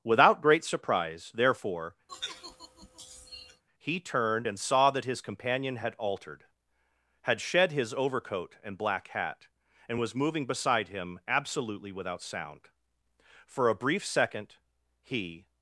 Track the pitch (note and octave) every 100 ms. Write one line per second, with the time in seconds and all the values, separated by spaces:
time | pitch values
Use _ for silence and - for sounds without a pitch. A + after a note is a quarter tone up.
0 | A2+ A2+ E3 A3 D3 D#3+ - E3 - G2+
1 | E2 E2 - A2 B2+ B2 G#2+ E2+ E2 _
2 | _ - - - - - - - - -
3 | - - - - - _ _ _ - F3
4 | - C3 A2+ A2+ A#2 G2 - C3+ C#3 C3+
5 | B2 A#2+ - - B2+ B2+ C3+ B2 A2+ -
6 | G#2+ F#2+ - C#2+ _ _ _ _ _ _
7 | _ _ - A2+ - F3 F#3 D3 A2+ B2+
8 | C3+ C3 - G2 E2+ - G#2+ F#2+ G#2+ F#2+
9 | - G#2+ E2+ - - _ _ _ - A#2
10 | A2+ A#2 D3 D#3+ B2+ C3 C#3 A#2 G2+ G2
11 | F2+ F2+ - C3 C#3+ D3+ A2+ G2+ G2+ F#2+
12 | F#2 F2 - G2 D2+ D2 _ _ _ _
13 | _ _ _ - _ - A#2+ G2 B2+ F#3+
14 | - - A#2+ G#2+ G#2 - _ _ _ _
15 | _ C3 F2 E2 _ _